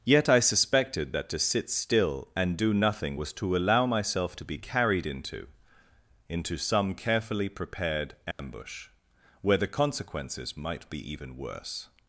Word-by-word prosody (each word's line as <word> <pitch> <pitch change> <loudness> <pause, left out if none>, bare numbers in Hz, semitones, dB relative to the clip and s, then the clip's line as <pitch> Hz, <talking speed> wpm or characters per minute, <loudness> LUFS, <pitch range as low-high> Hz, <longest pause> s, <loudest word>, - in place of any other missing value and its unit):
Yet 150 +4 +6
I 125 - +9
suspected 120 - +4
that - - -4
to - - -4
sit - - +2
still 65 - +1
and 90 -2 0
do 110 +2 +2
nothing 105 -9 +1
was 75 +1 -6
to 90 -2 -1
allow 120 +8 +4
myself 95 -6 -1
to - - -11
be - - -7
carried 105 -10 +1
into 65 -3 -8 0.8
into 85 +1 -4
some 100 +5 +1
carefully 110 -1 -1
prepared 80 -7 -4
ambush, 70 -3 -10 0.6
where 100 -1 +4
the 100 - 0
consequences 75 - -3
might 80 +2 -7
be - - -8
even 65 -4 -11
worse. 70 - -8
95 Hz, 150 wpm, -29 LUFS, 75-110 Hz, 0.8 s, I